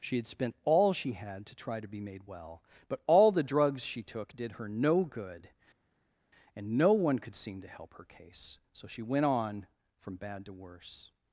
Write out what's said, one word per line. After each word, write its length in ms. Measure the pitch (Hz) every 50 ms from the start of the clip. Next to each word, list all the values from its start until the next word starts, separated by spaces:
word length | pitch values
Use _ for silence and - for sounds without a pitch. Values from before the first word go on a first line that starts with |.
She 140 | - - 127
had 100 | 120 110
spent 280 | - - - 135 117 - _ _
all 260 | 151 156 175 208 202
she 220 | 180 - - 139 110
had 320 | 95 107 101 95 98 104
to 100 | - -
try 240 | - - 131 113 110
to 80 | 107
be 140 | 101 107 104
made 260 | 104 101 95 95 95
well; 380 | 101 95 87 82 78 82 - _ _ - - _
but 160 | _ 131 - _
all 260 | - 165 185 214 220
the 120 | 196 175
drugs 400 | 143 127 135 147 147 143 143 127
she 180 | - - - 120
took 340 | 107 - - 113 104 - -
did 180 | - 120 113
her 140 | 98 - 113
no 380 | 104 104 110 135 151 165 185 190
good, 460 | 147 - 120 101 92 87 82 - - _ _ _ _ _ _ _ _ _ _ _ _ _ _ _ _ _ _ _ _ _
and 220 | 107 104 104 113
no 160 | 127 156 190
one 280 | 214 214 180 151 135 120
could 160 | - 120 98
seem 240 | - - 110 95 95
to 60 | 87 85
help 260 | - - 82 - -
her 100 | - 90
case. 540 | _ - - 85 85 - - - - - _ _ _
So 140 | _ - -
she 140 | 104 - -
went 240 | 113 113 131 143 151
on 420 | 143 135 120 113 107 104 104 95 _ _ _ _ _ _ _
from 160 | _ 104 95
bad 280 | 90 101 101 101 98 98
to 80 | 101
worse. 600 | 95 92 95 87 90 87 - - - - - - _ _ _ _